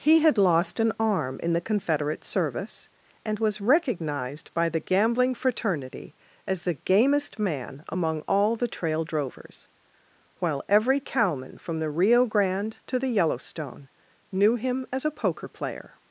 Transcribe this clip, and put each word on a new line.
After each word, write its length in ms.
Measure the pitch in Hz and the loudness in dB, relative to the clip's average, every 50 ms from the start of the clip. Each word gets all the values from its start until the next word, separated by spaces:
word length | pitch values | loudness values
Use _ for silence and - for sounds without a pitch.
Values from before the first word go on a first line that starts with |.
| - | 6
He 180 | 302 320 320 | 6 4 6
had 180 | 294 320 220 214 | 6 4 4 4
lost 400 | 196 185 165 165 180 - - - | 4 4 4 2 2 0 -2 0
an 140 | 226 226 - - | 0 0 0 0
arm 400 | 220 220 208 170 135 131 135 - - | 0 0 2 0 0 -2 -4 -4 -2
in 100 | 170 170 | 0 0
the 80 | 170 | 0
Confederate 600 | 175 - 214 202 - - 160 147 147 147 160 - - | 0 0 -2 -2 0 0 0 0 0 -4 -4 -6 -8
service, 680 | - - 196 170 143 123 123 190 - - - - _ _ _ _ _ _ _ _ | -4 0 0 0 0 -2 -4 -6 -6 -12 -16 -18 _ _ _ _ _ _ _ _
and 140 | 220 214 | -6 -2
was 240 | 208 220 214 208 - | 0 0 -2 -2 0
recognized 880 | 196 214 277 339 - 277 233 170 165 151 147 139 127 127 143 151 - - _ | 2 4 4 4 4 -2 -4 -2 -2 -4 -2 -2 -4 -4 -6 -8 -12 -6 _
by 120 | 170 170 | 0 0
the 120 | 170 160 160 | 0 0 -2
gambling 560 | - - 185 190 214 233 233 247 247 262 254 | 0 2 2 2 2 2 2 2 0 0 0
fraternity 800 | - - 175 160 - - 220 175 147 131 127 - - - - _ _ _ _ _ _ _ | 0 -2 -2 -2 0 -2 -2 -2 -2 -4 -8 -8 -10 -12 -12 _ _ _ _ _ _ _
as 160 | - 190 180 - | -4 -4 -2 -2
the 100 | 185 160 | -4 -4
gamest 640 | - _ - 185 202 247 277 285 294 - - - | -4 _ 2 4 4 4 4 2 0 -2 -4 -6
man 460 | - 208 190 156 135 117 - - 143 - - | -4 -2 -2 -2 -4 -6 -8 -10 -14 -12 -6
among 320 | - 185 170 160 160 156 | -4 -2 -2 -2 -2 -4
all 340 | - - 190 202 202 214 233 | -2 0 2 2 2 2 0
the 120 | 220 247 | -2 -4
trail 360 | 226 - - - 160 156 156 160 | -4 -4 -4 -2 -2 0 -2 -2
drovers, 640 | 156 165 151 143 131 - - - - - - - _ _ _ _ _ _ _ _ _ _ _ _ _ _ _ | -2 -2 -2 -2 -2 -6 -10 -16 -14 -16 -16 -18 _ _ _ _ _ _ _ _ _ _ _ _ _ _ _
while 240 | 185 165 147 143 - | -2 -2 -2 -2 0
every 320 | - 202 214 220 240 269 285 | 4 4 4 4 4 0 0
cowman 600 | - - - 277 220 185 151 131 131 151 - - | -2 -4 -2 0 0 0 0 -4 -6 -10 -14 -10
from 180 | - - 160 | -6 -4 -2
the 140 | 160 160 156 | -2 -2 -2
Rio 340 | 147 160 185 214 240 240 254 | 2 2 4 4 6 4 4
Grande 540 | 220 - 208 196 185 185 190 208 220 - - _ | 2 2 2 2 2 0 -2 -4 -6 -8 -10 _
to 100 | - - | -4 -2
the 120 | 247 262 262 | -2 -2 0
Yellowstone 800 | 233 208 170 160 131 127 - - - - 151 131 135 139 139 - _ _ _ _ _ _ _ _ | 2 2 2 2 0 -2 -6 -8 -8 -6 -8 -8 -8 -12 -16 -18 _ _ _ _ _ _ _ _
knew 240 | - 190 196 214 240 | 0 4 4 4 4
him 320 | 220 220 262 254 262 262 - | 2 -2 -2 -2 -4 -4 -4
as 140 | - 269 - | -6 -2 -2
a 60 | 311 | -4
poker 360 | 302 - - 185 156 - - | -4 0 -2 -2 0 -2 -8
player. 500 | 135 - - 147 131 98 - - - - _ _ _ | -12 -8 -6 -6 -6 -6 -8 -12 -16 -20 _ _ _